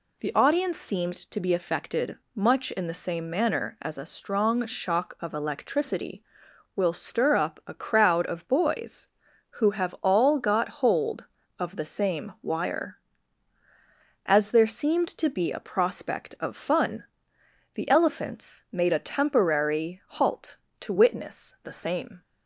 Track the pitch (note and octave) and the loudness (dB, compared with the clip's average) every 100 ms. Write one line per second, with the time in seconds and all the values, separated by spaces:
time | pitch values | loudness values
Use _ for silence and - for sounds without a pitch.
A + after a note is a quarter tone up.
0 | _ _ G#3 G3+ C4 E4+ F#4 - - F#3 | _ _ -2 4 4 4 0 -4 -4 -2
1 | F3 F3+ - G3+ F3+ F3 - D3 - D#3+ | -2 -6 -6 -4 0 0 0 -6 -2 -4
2 | B2+ - _ G#3+ G#3 C4 - - E3+ E3 | -4 -8 _ 0 2 2 -2 -6 -4 -4
3 | - E3+ E3 E3 A3+ D#3 A2 - - - | -4 -4 -4 -2 0 0 -4 -8 -8 -8
4 | D#3+ - - G3 A3 A#3+ A#3+ - - E3+ | -10 -10 -4 0 0 0 -4 -6 -2 -2
5 | F3+ - E3 D3+ D3+ C#3+ - C#4+ - F#3 | -2 -10 -8 -4 -4 -6 -2 -2 0 -2
6 | D#2+ - _ - - - _ - F3+ E3+ | -4 -10 _ -20 -20 -20 _ 0 0 0
7 | - - C#4 A3 D#3 - - D#3 - A3 | -4 0 4 4 0 -4 -14 -12 0 4
8 | G#3 E3+ F3 E3+ - D4 F4 - - - | 6 4 0 -6 0 2 2 -2 -6 -12
9 | - _ _ _ _ - G#3 G3+ F3+ - | -14 _ _ _ _ 2 2 2 -4 0
10 | F#3+ G3 C4+ D4 G#3+ G#3+ - - B3 F3 | 2 6 6 4 2 0 0 0 2 4
11 | C3+ - - _ _ _ F3 - D#3 - | 0 -4 -12 _ _ _ -6 -6 -4 0
12 | G3+ D#3+ - - - D#3+ F3+ - G3 - | 0 -2 -8 -10 -4 -2 -2 -4 -8 -12
13 | _ _ _ _ _ _ _ _ _ _ | _ _ _ _ _ _ _ _ _ _
14 | _ _ - G3+ G3+ A#3 A3 - D4 E4+ | _ _ 4 4 6 4 4 2 0 0
15 | F4 - D#4 A3+ E3 - - - F3+ - | -2 -2 -2 0 -2 -4 -6 -2 -2 -2
16 | - D3+ - - D3 - - D#4 A3 - | -6 -6 -8 -8 -8 -8 0 0 0 -4
17 | - _ _ _ _ _ _ - - D4 | -14 _ _ _ _ _ _ -8 2 4
18 | E4+ - C3+ - - - _ F3 F3 D#3 | 4 0 -8 -6 -8 -10 _ 0 2 2
19 | - - C#4+ C4+ F3+ D3+ D3+ D3+ D#3+ F#3 | -2 -2 2 2 2 2 0 -2 -4 -10
20 | _ - B3 - - - _ _ - F#3 | _ 0 0 0 -12 -16 _ _ -4 4
21 | A3+ - - - - - - - E3 F3 | 4 4 -10 -10 -12 -14 -12 -6 -4 -4
22 | - F3+ _ _ | -6 -16 _ _